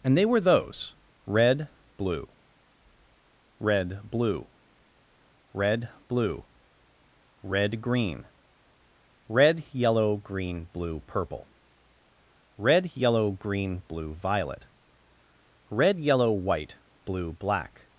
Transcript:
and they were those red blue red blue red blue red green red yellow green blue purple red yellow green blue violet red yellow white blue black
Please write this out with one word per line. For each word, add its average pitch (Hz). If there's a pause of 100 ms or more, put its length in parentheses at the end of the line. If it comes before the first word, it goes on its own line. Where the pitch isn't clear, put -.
and 135
they 196
were 233
those - (320)
red 123 (280)
blue 87 (1300)
red 98
blue 110 (1040)
red 107 (180)
blue 113 (960)
red 101
green 113 (1040)
red 147
yellow 113
green 90
blue 82
purple - (1080)
red 156
yellow 117
green 98
blue 78
violet 85 (1040)
red 165
yellow 131
white 90 (280)
blue 87
black 95 (120)